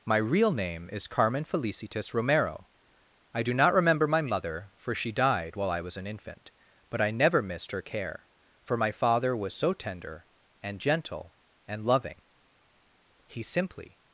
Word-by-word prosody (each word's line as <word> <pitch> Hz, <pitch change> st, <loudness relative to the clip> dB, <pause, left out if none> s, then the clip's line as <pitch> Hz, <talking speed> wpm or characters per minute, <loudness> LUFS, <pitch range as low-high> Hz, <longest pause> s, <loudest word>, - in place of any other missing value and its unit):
My 110 Hz, -1 st, +3 dB
real 180 Hz, -, +3 dB
name 85 Hz, -, -5 dB
is 105 Hz, -1 st, -3 dB
Carmen 130 Hz, +7 st, +1 dB
Felicitas 110 Hz, -5 st, -4 dB
Romero. 135 Hz, +7 st, +1 dB, 0.7 s
I 115 Hz, -, 0 dB
do 120 Hz, +1 st, -1 dB
not 140 Hz, +8 st, +6 dB
remember 165 Hz, -4 st, +5 dB
my 160 Hz, +2 st, +3 dB
mother, 105 Hz, -7 st, -4 dB
for 120 Hz, +4 st, -6 dB
she 115 Hz, +2 st, -3 dB
died 110 Hz, -8 st, +1 dB
while 100 Hz, -2 st, -2 dB
I 85 Hz, -1 st, -2 dB
was 90 Hz, +2 st, -5 dB
an 95 Hz, +1 st, -9 dB
infant, 105 Hz, 0 st, -13 dB, 0.4 s
but 115 Hz, -, -3 dB
I 105 Hz, 0 st, +3 dB
never 150 Hz, +10 st, +4 dB
missed 90 Hz, -4 st, -3 dB
her -, -, -4 dB
care, -, -, -7 dB, 0.4 s
for 120 Hz, -, -2 dB
my 110 Hz, -2 st, +1 dB
father 120 Hz, +2 st, +2 dB
was 100 Hz, -4 st, -2 dB
so 180 Hz, -, +6 dB
tender 90 Hz, -, -10 dB, 0.4 s
and 100 Hz, 0 st, -7 dB
gentle 150 Hz, -, -2 dB, 0.3 s
and 105 Hz, +1 st, -8 dB
loving. 125 Hz, +2 st, +1 dB, 1.0 s
He 115 Hz, -, -10 dB
simply 175 Hz, -, -1 dB
115 Hz, 165 wpm, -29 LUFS, 100-140 Hz, 1.0 s, not